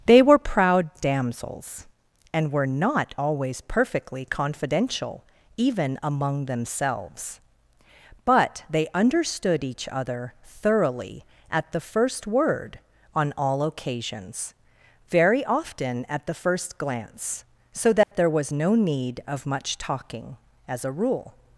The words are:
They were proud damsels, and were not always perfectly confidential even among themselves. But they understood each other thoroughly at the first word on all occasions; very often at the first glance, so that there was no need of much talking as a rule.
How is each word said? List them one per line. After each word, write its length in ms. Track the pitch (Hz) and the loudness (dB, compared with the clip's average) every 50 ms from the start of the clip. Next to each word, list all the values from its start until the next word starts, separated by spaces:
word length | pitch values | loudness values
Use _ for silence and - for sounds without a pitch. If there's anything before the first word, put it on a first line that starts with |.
| - | 8
They 140 | - 233 254 | 10 10 10
were 180 | 262 277 294 285 | 10 10 8 6
proud 520 | - - - 214 185 180 180 185 175 156 _ - | 6 0 2 2 4 6 4 4 2 0 _ -4
damsels, 840 | - 139 139 135 127 120 117 - - - - - - - - - - - _ _ _ _ _ _ _ _ | -2 0 0 0 0 -2 -4 -6 -10 -10 -12 -12 -14 -16 -16 -16 -18 -20 _ _ _ _ _ _ _ _
and 200 | - 160 160 147 | -2 -2 -2 0
were 140 | 139 147 139 | 0 0 0
not 480 | 135 131 139 175 247 302 208 131 - - - | 2 0 0 0 0 0 0 -2 -4 -4 -4
always 420 | 143 147 156 139 135 131 127 - | -2 -2 0 -2 -4 -6 -6 -10
perfectly 640 | _ - - 165 160 - - 139 - - - 131 131 | _ -2 0 0 0 2 0 -6 -4 -4 -10 -10 -8
confidential 1000 | _ - - 143 143 151 - - 131 151 165 240 262 - - 131 117 95 - _ _ _ _ _ _ - - | _ -4 -2 -2 -2 -2 -4 -4 -2 0 0 0 0 -2 -6 -6 -8 -10 -12 _ _ _ _ _ _ -4 0
even 400 | 233 277 247 196 151 131 135 - | 0 0 2 0 -2 -2 -2 -4
among 440 | - 151 143 139 143 139 139 143 139 | -4 -4 -2 0 -2 -2 -2 -2 -4
themselves. 920 | 131 127 117 117 - - - 143 139 120 107 92 82 - - - - - - _ _ _ _ _ _ _ _ _ _ - - - - - - _ | -4 -4 -4 -4 -4 -4 -2 -2 -2 -2 -4 -8 -14 -14 -14 -14 -14 -14 -16 _ _ _ _ _ _ _ _ _ _ -20 -20 -20 -20 -20 -6 _
But 400 | 240 262 240 143 - - - - - | 4 4 4 4 2 -2 -12 -10 -2
they 180 | 160 156 156 - - | -2 -2 -2 0 0
understood 680 | 175 214 254 294 339 320 - - - - 190 170 143 | 2 2 4 4 2 0 -2 -6 -4 0 0 0 0
each 260 | 139 131 120 - - - | 0 -6 -8 -8 -10 -6
other 440 | - 131 131 127 123 120 123 120 - - | -6 -6 -4 -4 -6 -6 -8 -10 -12 -18
thoroughly 840 | - - - - - 214 220 220 180 135 123 120 98 - - - - _ - - _ - | -20 -20 -20 -2 0 2 4 4 2 2 0 -4 -10 -10 -12 -16 -18 _ -20 -20 _ -4
at 200 | - 160 - _ | -4 -4 -2 _
the 100 | - 165 | -6 -6
first 440 | - - - 220 233 262 - - - | -6 -2 0 0 0 0 0 -6 -6
word 520 | 214 208 262 311 269 147 120 - - - - _ _ _ _ _ _ _ | -2 0 2 2 2 0 -2 -6 -14 -16 -20 _ _ _ _ _ _ _
on 200 | 160 151 143 139 | 0 0 0 -2
all 260 | - 143 135 135 139 | -2 -2 0 0 0
occasions; 920 | 147 160 151 - - 147 123 120 113 - - 107 92 - 117 - - - _ _ _ _ _ _ _ _ _ _ _ _ | -2 -2 -4 -6 -6 -6 -6 -6 -6 -8 -10 -10 -12 -12 -12 -12 -12 -12 _ _ _ _ _ _ _ _ _ _ _ _
very 340 | - 170 165 190 226 277 262 | 4 4 6 6 4 2 0
often 600 | - 226 294 320 - - - 143 127 123 120 127 - | 0 -2 -2 -2 -6 -8 -6 -4 -4 -4 -4 -4 -6
at 180 | 147 147 _ | -6 -6 _
the 80 | - 160 | -6 -8
first 440 | - - 180 180 180 - - - _ | -2 0 0 0 0 -4 -10 -8 _
glance, 680 | 151 143 127 117 107 - - - - - - - - _ _ _ _ _ _ | -4 -4 -4 -4 -6 -10 -14 -12 -10 -10 -10 -10 -12 _ _ _ _ _ _
so 180 | - - 233 | 0 2 2
that 240 | 220 214 208 _ - | 4 4 2 _ 2
there 140 | - 175 170 | 2 2 2
was 240 | 151 156 143 - | 2 0 0 0
no 240 | 147 143 156 185 220 | -2 0 2 2 4
need 440 | 233 214 170 147 135 127 127 123 - - | 4 4 2 0 0 -2 -4 -6 -8 -8
of 200 | - 143 139 - | -8 -8 -6 -4
much 320 | 143 139 135 - - - - | -4 -4 -4 -4 -6 -8 -8
talking 580 | - - 143 131 - _ - 113 117 - 135 - _ _ _ _ _ - | -4 -4 -4 -4 -6 _ -14 -14 -12 -14 -16 -18 _ _ _ _ _ -8
as 160 | 131 120 - | -8 -6 -6
a 80 | 131 | -6
rule. 420 | 135 160 220 269 226 147 - - - - _ _ _ | -4 -2 -2 -2 -2 -4 -6 -12 -20 -20 _ _ _